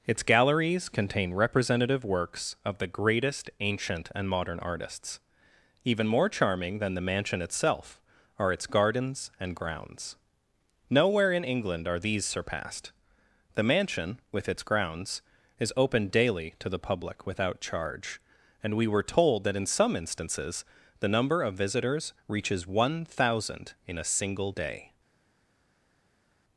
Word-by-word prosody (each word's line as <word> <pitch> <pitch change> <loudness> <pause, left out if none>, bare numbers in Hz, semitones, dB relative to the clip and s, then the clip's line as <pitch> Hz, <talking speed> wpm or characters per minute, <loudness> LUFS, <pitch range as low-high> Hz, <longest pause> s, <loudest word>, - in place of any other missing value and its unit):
Its 115 -1 +1
galleries 160 +9 +5
contain 100 -4 -1
representative 125 +4 +3
works 90 -4 -2
of 100 -2 -3
the 95 - -2
greatest 110 +9 +1
ancient 100 -5 -2
and 100 -1 -3
modern 90 -2 -2
artists. 85 -1 -7 0.7
Even 115 -3 +2
more 110 - +5
charming 90 +2 0
than 100 -3 -2
the 90 - -4
mansion 95 +1 -1
itself 85 - -1 0.4
are - - +3
its - - -3
gardens 125 +4 +1
and 90 -2 -6
grounds. 80 -2 -8 0.7
Nowhere 195 +8 +6
in 175 -1 +1
England 100 - -2
are 85 0 0
these 105 +1 0
surpassed. - - -5 0.6
The 110 - +1
mansion, 115 - +2
with 105 0 -3
its - - -3
grounds, 95 -4 -1 0.4
is - - 0
open 125 -5 +3
daily 95 -6 +2
to - - -6
the - - -4
public - - -5
without - - -2
charge, - - -6 0.4
and 110 0 -2
we 115 0 +3
were 105 -2 +2
told 120 - +4
that 100 - 0
in 100 -1 -2
some - - +4
instances 80 -1 -4 0.4
the - - +1
number 130 - +3
of 100 - -1
visitors 120 +10 -1
reaches 100 -3 -2
one 120 +12 +2
thousand 120 -8 -1
in - - -7
a - - -5
single 100 -1 0
day. 95 - -7
105 Hz, 140 wpm, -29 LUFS, 95-125 Hz, 0.7 s, Nowhere